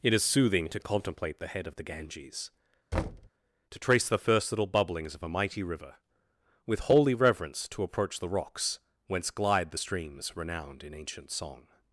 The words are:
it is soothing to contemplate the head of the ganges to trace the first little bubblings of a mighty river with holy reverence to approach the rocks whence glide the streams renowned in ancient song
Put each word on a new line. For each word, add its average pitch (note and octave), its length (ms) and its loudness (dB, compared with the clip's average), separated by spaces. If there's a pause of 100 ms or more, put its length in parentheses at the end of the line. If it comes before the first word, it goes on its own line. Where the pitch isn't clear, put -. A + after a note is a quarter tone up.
it A2+ 100 6
is G#2+ 100 4
soothing F#2+ 460 4
to G#2 100 -6
contemplate F#2 580 -4
the E2+ 100 -8
head F#2 200 -6
of - 80 -12
the - 80 -10
ganges D#2 680 -12 (1200)
to - 100 -16
trace B2 280 4
the A2 100 4
first A2 340 4
little G#2+ 160 0
bubblings E2+ 460 0
of D2+ 100 -10
a E2 40 -6
mighty G2 360 -2
river D#2 320 -8 (720)
with A2 140 0
holy C#3 340 6
reverence A2+ 560 2
to G2+ 140 -4
approach - 360 -2
the F2+ 80 -4
rocks - 520 -4 (280)
whence F#2 220 -2
glide G2+ 420 2
the - 60 -6
streams D#2 600 -6
renowned D#2+ 480 -8
in D2 120 -12
ancient D2+ 360 -12
song B1+ 360 -10 (260)